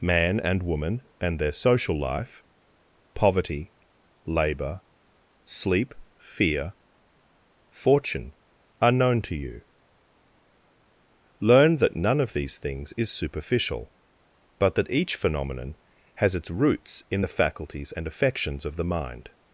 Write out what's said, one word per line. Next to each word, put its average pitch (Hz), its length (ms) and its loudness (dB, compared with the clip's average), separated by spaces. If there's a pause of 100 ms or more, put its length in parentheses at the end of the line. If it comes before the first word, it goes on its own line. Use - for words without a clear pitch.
Man 87 360 2
and 90 240 0
woman, 85 400 -2 (160)
and 87 180 -2
their 76 140 0
social 123 500 2
life, 71 420 -6 (720)
poverty, 92 580 2 (520)
labor, 78 580 -2 (600)
sleep, 98 500 0 (240)
fear, 76 560 0 (960)
fortune, - 640 0 (480)
are 120 120 6
known 127 300 4
to - 120 -6
you. 64 280 -8 (1800)
Learn 143 380 6
that 120 180 2
none 110 240 0
of 127 140 -2
these 71 260 -4
things 69 380 -8
is 113 160 -2
superficial, 76 800 -4 (680)
but 95 160 2
that - 160 0
each 175 240 -2
phenomenon 69 640 -4 (380)
has 98 200 2
its 85 160 -4
roots - 580 -2
in 98 140 0
the 95 140 -2
faculties 76 600 -2
and 82 100 -6
affections 80 600 -4
of 76 100 -6
the 85 100 -2
mind. 73 460 -6 (220)